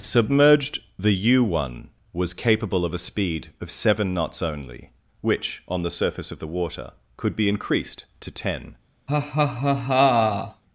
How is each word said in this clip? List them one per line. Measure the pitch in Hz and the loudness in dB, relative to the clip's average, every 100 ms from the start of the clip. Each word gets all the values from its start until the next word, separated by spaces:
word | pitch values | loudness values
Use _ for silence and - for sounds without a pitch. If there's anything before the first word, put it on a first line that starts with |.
Submerged | - 123 110 139 147 147 - - _ - | 4 2 4 6 8 6 4 -8 _ 0
the | 101 | 2
"U | 95 107 127 | 2 4 4
one" | 113 80 67 58 58 _ _ | 4 0 -2 -8 -16 _ _
was | 87 90 | -4 -2
capable | - 117 110 101 92 | -2 0 0 0 0
of | 87 | 0
a | 85 | -4
speed | - - 95 80 - _ | -6 -4 -2 -2 -8 _
of | 85 | -8
seven | - 110 104 98 | -2 0 2 0
knots | 90 82 - | -2 -4 -2
only, | 85 76 65 60 - _ _ _ | -4 -6 -10 -14 -18 _ _ _
which | 110 101 - - - | -2 -2 -2 -8 -6
on | 90 | -2
the | 87 | -2
surface | - 92 - 82 | 0 -2 -2 -10
of | 85 | -8
the | 80 | -6
water | 87 85 - 60 _ _ - | -4 -4 -6 -14 _ _ -4
could | 107 | -4
be | 92 104 | 0 0
increased | 101 - 120 - - - _ | 0 0 -2 -2 -12 -18 _
to | - | -10
ten. | - 101 76 - - _ _ - 147 - 147 143 117 143 131 120 131 135 120 110 101 98 - _ | -6 -4 -6 -10 -18 _ _ -4 -2 -2 0 0 0 -2 -2 0 4 6 4 2 0 -6 -14 _